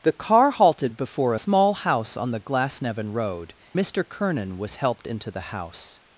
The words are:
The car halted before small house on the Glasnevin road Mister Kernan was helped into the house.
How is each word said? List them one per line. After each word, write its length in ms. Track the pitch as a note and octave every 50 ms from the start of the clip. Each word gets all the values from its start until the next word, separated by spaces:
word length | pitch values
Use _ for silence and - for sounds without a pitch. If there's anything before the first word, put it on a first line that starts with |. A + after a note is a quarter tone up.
| -
The 100 | D#3+ -
car 360 | - - - G#3+ A3+ C4 C#4+
halted 480 | C4 - G#3 E3+ D3+ - - A#2+ A2
before 380 | - C3+ - - - C3+ B2 A2+
small 360 | G#2+ - G3+ G3+ F#3+ G3 G3+ G3+
house 420 | - - F#3 D3 A#2 G#2+ - -
on 160 | - B2 B2+
the 80 | A#2 A2
Glasnevin 720 | - - C#3 B2+ C3 C3+ - - C3+ A#2+ A2 A2+ G#2+ G#2
road 420 | G#2 A#2 A2+ G2+ F#2 E2+ E2+ F2 - _ - - -
Mister 300 | F3 G3 - - G3 F3
Kernan 540 | _ - - G3+ G3 E3 B2 G2 F#2+ F#2 F2+
was 180 | G#2 G#2 -
helped 320 | - C#3+ B2+ A#2 - -
into 240 | - A#2 A2 - A2
the 240 | F#2 F#2+ F2+ - -
house. 460 | G2 F2 E2+ - - - - - - _ _ _